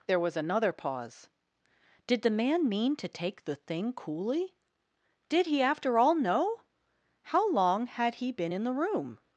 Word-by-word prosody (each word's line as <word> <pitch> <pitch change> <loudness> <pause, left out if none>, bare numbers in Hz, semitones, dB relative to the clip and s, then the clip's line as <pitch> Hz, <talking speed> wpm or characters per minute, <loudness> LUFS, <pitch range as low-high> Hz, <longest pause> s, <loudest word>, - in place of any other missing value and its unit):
There 185 -2 +3
was 170 -1 -1
another 185 +6 +1
pause. 130 -7 -8 0.8
Did 245 -2 +2
the 235 - +4
man 275 +9 +2
mean 235 +6 +1
to 185 - -7
take 175 +2 -7
the 150 - -3
thing 165 - -5
coolly? 250 - -4 0.7
Did 345 +4 +4
he 295 -5 +2
after 260 -3 +2
all 285 +8 +7
know? 340 - +1 0.6
How 375 +5 +2
long 190 - +3
had 235 -1 -1
he 250 +1 -4
been 175 -7 -4
in 185 +3 -3
the 250 +2 -1
room? 335 +10 -2
235 Hz, 165 wpm, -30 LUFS, 180-295 Hz, 0.8 s, all